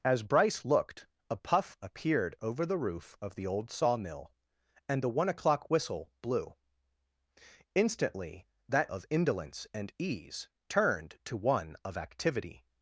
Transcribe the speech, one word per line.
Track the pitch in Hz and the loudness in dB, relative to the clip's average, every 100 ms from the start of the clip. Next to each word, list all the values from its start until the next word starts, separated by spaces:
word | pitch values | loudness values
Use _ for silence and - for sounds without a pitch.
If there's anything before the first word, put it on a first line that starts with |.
As | 131 127 | 2 0
Bryce | 107 143 214 - | 4 4 4 0
looked, | 123 143 - - - _ _ | 2 2 2 -12 -20 _ _
a | 110 | -8
puff | - 180 - - | 2 2 2 -12
appeared | 98 - 156 143 87 - | -14 -6 0 2 0 -2
over | 110 123 | -6 -4
the | 165 185 | -2 -2
roof | 113 85 - - | -2 -4 -12 -12
of | 101 | -10
the | - 95 | -6 -2
old | 101 113 | -2 -4
sawmill, | - 135 120 95 71 - _ _ _ _ _ - | 0 2 2 -4 -10 -14 _ _ _ _ _ -4
and | 135 | -2
the | 127 | 0
one | 120 185 | 0 0
o'clock | 170 160 147 - | 2 2 2 2
whistle | 160 - 87 - _ | 0 0 -6 -8 _
blew. | 117 123 82 - _ _ _ _ _ _ _ _ - - _ | -2 -2 -2 -14 _ _ _ _ _ _ _ _ -20 -20 _
Instantly | 185 226 - 139 95 85 - _ _ - | 2 2 0 -4 -4 -10 -12 _ _ 0
that | 135 - | 0 0
of | 95 - | -6 -2
indolence | 156 165 95 73 - - | 2 2 0 -4 -12 -10
and | 110 101 - | -8 -8 -6
ease | 180 101 65 - - _ _ | -6 -6 -8 -14 -14 _ _
turned | 202 202 90 80 - | 2 2 0 -6 -16
to | - 113 | -8 -2
one | 113 127 80 73 | 2 0 -2 -10
of | 98 90 | -8 -8
activity. | - - 165 123 87 - _ _ | -10 -2 -2 -2 -8 -16 _ _